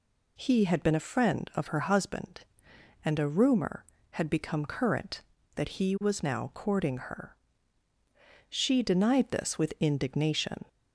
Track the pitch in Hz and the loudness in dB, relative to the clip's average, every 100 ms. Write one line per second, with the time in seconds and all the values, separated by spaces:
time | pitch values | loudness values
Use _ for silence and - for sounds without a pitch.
0 | _ _ _ - - 240 190 170 160 156 | _ _ _ -8 2 2 4 2 2 0
1 | - - 226 135 - - - 151 139 196 | 0 2 2 2 -4 -6 -2 -2 2 0
2 | - - - - - _ _ - - _ | 0 -8 -10 -16 -20 _ _ -20 -20 _
3 | 160 156 147 156 262 226 - - - _ | -2 0 0 4 6 4 0 -8 -16 _
4 | _ - 156 160 - 151 147 - 240 143 | _ -4 -2 -2 -2 -4 -4 -2 0 0
5 | - - _ _ _ - 147 - 190 196 | -4 -14 _ _ _ -6 -6 -2 -2 0
6 | 208 202 151 117 127 - 208 196 160 127 | -2 -2 -4 -4 -6 -6 -2 0 0 -4
7 | - - - _ _ _ _ _ _ _ | -10 -12 -14 _ _ _ _ _ _ _
8 | _ _ - - _ - - 262 226 180 | _ _ -20 -20 _ -4 2 2 4 2
9 | 214 269 - - - - 156 - 156 143 | 4 4 2 -2 -4 -2 -4 0 0 0
10 | 135 147 156 151 - - - _ _ | -2 0 0 0 -4 -8 -12 _ _